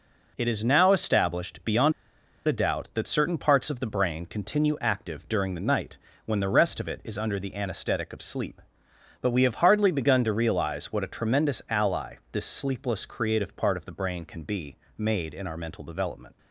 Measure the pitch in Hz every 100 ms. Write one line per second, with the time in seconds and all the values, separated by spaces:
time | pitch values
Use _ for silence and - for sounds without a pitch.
0 | _ _ _ - 117 107 113 147 185 196
1 | - 117 87 87 87 - - 107 139 -
2 | _ _ _ _ 156 113 90 76 - -
3 | 107 - 151 170 - 139 - 127 117 101
4 | 92 80 87 104 98 151 151 151 117 101
5 | - 78 - 107 95 87 104 127 76 -
6 | _ _ - 104 98 123 165 - 87 71
7 | - 101 110 101 95 101 98 85 - 92
8 | 82 82 - 135 98 - - _ _ _
9 | - _ 127 123 127 - 175 208 202 143
10 | 127 131 113 104 117 90 76 73 - 107
11 | 95 - 110 135 156 127 - 107 104 85
12 | 65 - _ 107 - - 135 131 127 107
13 | - - 110 107 98 - 107 90 - 80
14 | 95 90 82 82 78 101 73 - _ -
15 | 107 104 80 82 92 82 82 - 76 82
16 | 92 55 62 _ _